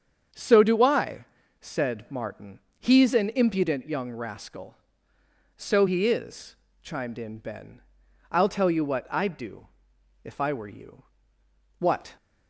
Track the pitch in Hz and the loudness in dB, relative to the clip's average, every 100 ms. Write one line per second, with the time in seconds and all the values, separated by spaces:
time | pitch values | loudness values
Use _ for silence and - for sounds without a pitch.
0 | _ _ _ - - 220 214 226 254 285 | _ _ _ -18 6 8 8 4 4 2
1 | 123 110 - _ _ _ - - 139 113 | -2 -10 -18 _ _ _ -10 -4 -2 -4
2 | - 135 110 - 101 98 _ _ - 262 | -8 -8 -8 -10 -18 -20 _ _ 4 6
3 | 254 233 202 254 233 190 165 139 143 143 | 6 2 0 2 0 2 0 -2 -4 -6
4 | 123 117 117 98 - - 95 _ _ _ | -6 -8 -10 -10 -16 -16 -16 _ _ _
5 | _ _ _ _ _ _ - 202 196 180 | _ _ _ _ _ _ 0 2 4 2
6 | 214 190 - - - _ _ _ - 151 | 2 0 -4 -16 -20 _ _ _ -10 -8
7 | 123 117 110 110 110 104 104 110 _ _ | -8 -8 -10 -10 -12 -12 -16 -20 _ _
8 | _ _ _ 170 196 202 185 165 143 131 | _ _ _ 0 0 2 0 2 0 -4
9 | - 151 196 151 110 98 - _ _ _ | -4 -4 -4 -6 -12 -12 -20 _ _ _
10 | _ _ - - 143 135 104 107 110 123 | _ _ -16 -6 -4 -4 -10 -14 -20 -20
11 | _ _ _ _ _ _ _ _ 175 - | _ _ _ _ _ _ _ _ 0 0
12 | - - _ _ | -4 -20 _ _